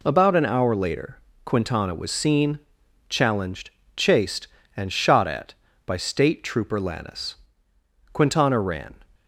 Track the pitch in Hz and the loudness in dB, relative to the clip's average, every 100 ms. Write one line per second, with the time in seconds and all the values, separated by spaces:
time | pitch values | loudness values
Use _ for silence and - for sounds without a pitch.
0 | 151 151 190 175 135 123 123 107 90 69 | 2 4 4 4 2 2 2 0 -2 -4
1 | - - _ _ - 123 110 117 95 82 | -10 -18 _ _ -2 -2 0 -2 -2 -4
2 | 85 - 156 147 147 147 _ _ _ _ | -6 -2 0 2 0 -4 _ _ _ _
3 | _ - 120 104 92 95 - _ _ - | _ 0 2 2 -4 -8 -14 _ _ -2
4 | - 151 92 - - _ _ - 98 - | 4 4 2 -6 -12 _ _ -8 -6 -2
5 | - 131 90 69 - - _ _ - 92 | 4 4 4 -6 -12 -20 _ _ -6 -4
6 | - - 147 170 - 117 104 104 92 82 | -4 2 2 2 -4 -4 -2 -4 -4 -8
7 | - - - - _ _ _ _ _ _ | -12 -12 -12 -14 _ _ _ _ _ _
8 | _ - 147 160 143 123 95 78 52 - | _ 0 2 4 2 2 -2 -6 -10 -20
9 | _ _ | _ _